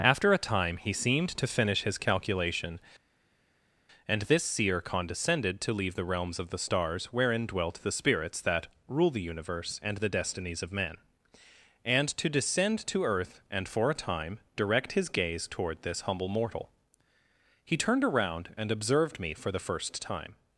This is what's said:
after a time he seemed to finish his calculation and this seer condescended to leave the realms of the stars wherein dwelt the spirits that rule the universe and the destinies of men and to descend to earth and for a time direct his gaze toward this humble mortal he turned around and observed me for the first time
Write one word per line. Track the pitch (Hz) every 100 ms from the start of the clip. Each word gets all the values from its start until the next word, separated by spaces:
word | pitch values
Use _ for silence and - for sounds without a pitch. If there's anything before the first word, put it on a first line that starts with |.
after | 123 139 202
a | 196
time | - 104 87 85
he | 107
seemed | 95 123 139 175
to | -
finish | 135 - 107 98
his | 107 -
calculation | - 95 - 95 87 - 87 82 - - _ _ _ _ _ _ _ _ _ - -
and | 107
this | 101 160
seer | - - 101 87
condescended | - 92 87 87 - 170 101 98
to | -
leave | 107 95 92
the | 87
realms | 90 90 85
of | 90
the | 92
stars | - 98 82 90 -
wherein | 120 127 113 113
dwelt | 95 85 -
the | 104
spirits | - 143 95 80 -
that | - 85 - _ -
rule | 135 175
the | 120
universe | 85 82 80 85 - -
and | 104 101
the | 104
destinies | 90 82 - 90 85
of | 90
men | 98 87 - _ _ _ - - - _ _
and | 117 127 143 -
to | 175
descend | 143 - - 202 220 -
to | 190
earth | 151 95 92 - _
and | 98 92
for | 113 120
a |
time | 160 - 85 78 107 _ -
direct | 101 117 131
his | 202 180
gaze | - 85 82 -
toward | - 87 80
this | 104 98
humble | - 92 92
mortal | 104 113 - - _ _ _ _ _ _ _ _ _
he | - 165
turned | - 262
around | 262 135 95 85 87 -
and | 107
observed | 110 107 143 160 -
me | 85
for | - 104
the | 90
first | - 87 - -
time | - 90 - - _